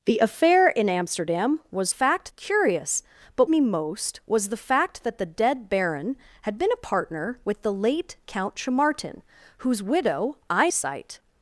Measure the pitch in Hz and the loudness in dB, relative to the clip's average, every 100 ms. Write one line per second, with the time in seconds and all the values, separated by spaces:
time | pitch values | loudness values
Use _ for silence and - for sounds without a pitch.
0 | - 226 220 - 330 359 370 - 208 180 | 2 2 0 4 4 6 6 4 0 0
1 | 175 - 165 170 233 311 _ 185 185 - | -2 -4 -2 0 0 -2 _ -4 -2 0
2 | 262 359 - - - 415 330 170 151 - | 0 0 -6 -18 -2 2 2 0 -4 -8
3 | _ - - - 254 320 254 170 156 202 | _ -20 -10 0 2 4 2 0 -4 -6
4 | - - - 220 202 226 - 262 359 - | -8 -10 -2 -2 0 -8 0 0 0 -4
5 | 240 220 180 160 226 269 202 196 180 147 | -8 -6 -8 0 0 0 -2 0 0 -2
6 | 180 269 - - - 214 381 480 - 190 | -4 -8 -12 -10 -8 -2 0 0 -2 -2
7 | 175 160 180 247 - 208 220 196 214 311 | -2 -6 -6 -6 -6 -4 -4 0 0 -2
8 | - - - 202 196 - - 254 294 294 | -6 -16 -10 -6 -6 -6 -2 2 2 0
9 | - - _ - - _ 262 226 196 330 | -8 -14 _ -20 -20 _ -2 -2 0 0
10 | 240 143 233 - _ 180 320 330 135 139 | 0 0 -4 -6 _ 0 2 0 -4 -8
11 | - - _ _ | -12 -20 _ _